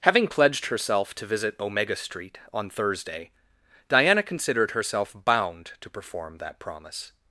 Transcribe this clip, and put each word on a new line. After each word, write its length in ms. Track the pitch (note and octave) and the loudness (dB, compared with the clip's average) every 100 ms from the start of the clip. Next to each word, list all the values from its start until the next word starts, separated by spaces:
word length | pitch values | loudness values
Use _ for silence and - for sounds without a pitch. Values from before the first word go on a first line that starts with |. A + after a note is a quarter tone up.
Having 260 | F#3 G#3 G#3 | 6 6 2
pledged 360 | - C#3+ C3+ | 6 4 4
herself 480 | - A2+ - G#2 G2+ | -4 -4 0 0 0
to 140 | - G#2 | -8 -4
visit 320 | G#2+ G#2+ - | -2 -2 -2
Omega 360 | G#2 G#2 G#2+ | -2 -2 -2
Street 440 | G2 - F2+ F#2 - - | -4 -6 -10 -12 -18 -8
on 200 | G#2 G2+ | -6 -6
Thursday, 580 | - G#2 F#2 - E2 E2 _ _ _ _ _ _ | -2 -2 -2 -6 -10 -12 _ _ _ _ _ _
Diana 360 | C3 D#3 G#3 | 4 6 4
considered 480 | G3+ E3+ - A#2+ G#2+ | 0 -4 -2 2 2
herself 440 | A2+ G#2 G#2 G2+ G2+ | 0 -2 -2 -2 -2
bound 480 | A#2+ A#2 F#2 E2+ E2 - | 2 2 2 -6 -18 -16
to 120 | - | -14
perform 480 | G#2 - F2+ D#2+ E2 | -14 -10 -10 -10 -10
that 180 | D#2+ - | -12 -10
promise. 540 | - D#2 D#2 - - _ _ | -12 -12 -12 -14 -14 _ _